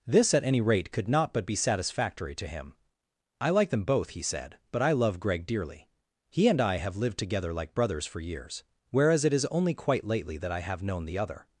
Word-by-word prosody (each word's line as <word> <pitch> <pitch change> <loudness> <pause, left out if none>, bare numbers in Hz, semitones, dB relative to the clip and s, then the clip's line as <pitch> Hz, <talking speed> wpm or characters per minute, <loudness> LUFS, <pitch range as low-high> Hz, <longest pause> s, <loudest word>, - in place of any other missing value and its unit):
This 220 -1 +6
at 150 - +5
any 130 -1 +3
rate 110 -5 +2
could - - -3
not - - +2
but - - -1
be - - -3
satisfactory - - -1
to - - -7
him. - - -11 0.6
"I 140 - +1
like 205 +1 +4
them 110 -6 0
both," - - +1
he - - -11
said; - - -4
"but 120 - -1
I 155 - +4
love 115 - +2
Greg 90 -4 -2
dearly. 105 -8 -5 0.4
He 185 +8 +4
and 230 - +4
I 100 -8 +2
have 95 +2 -6
lived 115 -2 -2
together 95 -5 -3
like 80 -1 -7
brothers 115 -11 0
for - - -9
years, 85 -1 -9 0.3
whereas 150 +4 +5
it 155 - +4
is 140 - +3
only 170 +1 +1
quite 140 -4 0
lately 105 -8 -3
that 90 +4 -5
I 85 - -3
have 95 +1 -6
known 90 -4 -4
the 85 +4 -6
other." 105 0 -5
110 Hz, 230 wpm, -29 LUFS, 90-140 Hz, 0.6 s, This